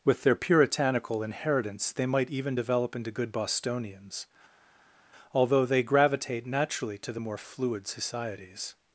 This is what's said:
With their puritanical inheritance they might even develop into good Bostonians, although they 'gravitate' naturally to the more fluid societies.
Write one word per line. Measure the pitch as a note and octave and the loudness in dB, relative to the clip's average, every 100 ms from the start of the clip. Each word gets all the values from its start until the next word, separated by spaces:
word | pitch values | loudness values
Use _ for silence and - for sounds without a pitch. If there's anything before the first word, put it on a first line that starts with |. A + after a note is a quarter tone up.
With | - B2 | 2 4
their | C3+ | 4
puritanical | A#2+ - E3 C3+ - C3+ B2+ - A2+ | 4 4 6 6 4 0 0 -2 -6
inheritance | A2 - D#3 C#3 G#2 G2+ - | -4 -6 0 0 -2 -6 -6
they | - C3 | -2 0
might | C3+ C3 | 0 0
even | C3+ C3+ | -4 -2
develop | B2+ A2+ B2 B2 | -2 0 0 0
into | B2 A2+ | -4 -8
good | G#2+ A#2 | -6 -4
Bostonians, | A2+ G#2 - B2 B2 A2 G2 G2 - - _ _ _ _ _ _ _ _ - - | -4 -4 -4 -4 -4 -6 -12 -14 -14 -14 _ _ _ _ _ _ _ _ -20 -4
although | C3+ B2 C3+ | 2 4 4
they | B2 C3 | 4 2
'gravitate' | A#2 C#3 C#3+ C3+ - A#2 B2 | 4 6 6 2 -4 -6 -4
naturally | C3+ D3 - A#2 G2+ | -4 -2 -4 -6 -6
to | - | -8
the | A#2 | -6
more | A2+ G#2 | -6 -8
fluid | - - B2+ G#2+ G2+ | -12 -4 -2 -2 -8
societies. | - - A#2+ A#2 G2 F#2+ G2 - - _ | -10 -8 -6 -6 -8 -14 -12 -12 -14 _